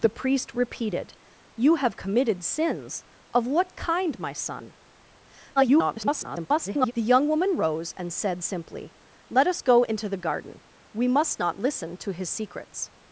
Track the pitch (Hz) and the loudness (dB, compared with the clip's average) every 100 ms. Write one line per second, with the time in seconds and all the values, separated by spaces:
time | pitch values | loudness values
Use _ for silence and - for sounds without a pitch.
0 | 214 - 262 269 - 240 247 - 220 170 | 2 0 0 0 0 -2 -2 -2 -2 -2
1 | - - - - _ - 262 330 254 - | -6 -16 -20 -20 _ 2 4 4 2 -2
2 | 185 220 240 180 - - 320 170 123 - | 0 2 2 0 -2 0 0 -2 -6 -12
3 | - - _ - 233 302 370 - - 339 | -14 -20 _ 0 2 0 0 -4 -2 -2
4 | 370 220 156 151 - 131 214 - - _ | -2 -4 -6 -6 -8 -8 -12 -20 -20 _
5 | - - - - - - 254 302 320 226 | -20 -20 -20 -20 -4 2 4 4 4 0
6 | - 302 - 139 165 311 - 285 247 240 | -2 -2 -6 -8 0 0 0 0 0 0
7 | 214 247 294 311 392 294 160 156 170 - | 4 4 4 2 2 2 0 0 -6 -6
8 | 175 - 202 180 - 180 - 165 - - | -8 -4 -4 -2 -4 -6 -8 -12 -12 -18
9 | - - _ 233 302 - - 240 247 220 | -20 -20 _ 2 2 2 6 6 6 -2
10 | 208 185 170 156 - - - - - 208 | -4 -4 -2 -4 -8 -16 -20 -20 -10 -2
11 | 247 254 330 - 175 - 226 - 170 175 | 2 2 0 -2 -4 0 -4 -2 -8 -6
12 | - 170 180 - 214 - - - - - | -8 -6 -6 -6 -8 -8 -12 -12 -12 -14
13 | - | -20